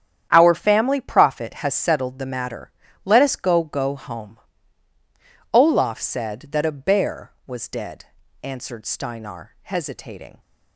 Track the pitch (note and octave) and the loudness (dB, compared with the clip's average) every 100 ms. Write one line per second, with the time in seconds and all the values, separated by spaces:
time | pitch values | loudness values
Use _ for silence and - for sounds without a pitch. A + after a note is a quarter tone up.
0 | _ _ _ E3 E3+ E3 - G#3 B3 C#4 | _ _ _ 6 6 6 4 4 2 -2
1 | - G3+ D3 - A2+ - D3 - - D3+ | 2 4 4 2 -10 -4 -4 -2 0 0
2 | B2+ C3 C3+ B2+ B2+ G2 - _ _ _ | -2 -6 -8 -6 -6 -10 -16 _ _ _
3 | F#3+ A3+ C#4+ - F#3 E3+ D#3+ C#3+ C3+ C#3 | 2 4 4 0 2 2 0 -4 -4 -4
4 | C3 A#2 G#2 A2 _ _ _ _ _ _ | -8 -10 -10 -18 _ _ _ _ _ _
5 | _ _ _ _ _ A#3 D#4 A#3 B2 A2 | _ _ _ _ _ 4 4 4 0 -4
6 | - C3 A2+ A2 C#3+ D3+ D#3 D3 D#3+ G3+ | -8 -6 -6 -8 -6 -2 -2 -4 0 0
7 | C3+ C#2+ - _ - B2 - A#2+ G2+ D#2+ | 0 -4 -14 _ -12 -10 -8 -8 -8 -12
8 | - _ _ _ C3+ C3 - A#2 - - | -20 _ _ _ -12 -10 -10 -12 -10 -8
9 | B2+ A#2 G#2+ F2+ F2 _ - F3+ D3+ B2 | -8 -8 -10 -12 -16 _ -8 -8 -6 -12
10 | C3 G2+ A#1+ - _ _ _ | -14 -14 -16 -20 _ _ _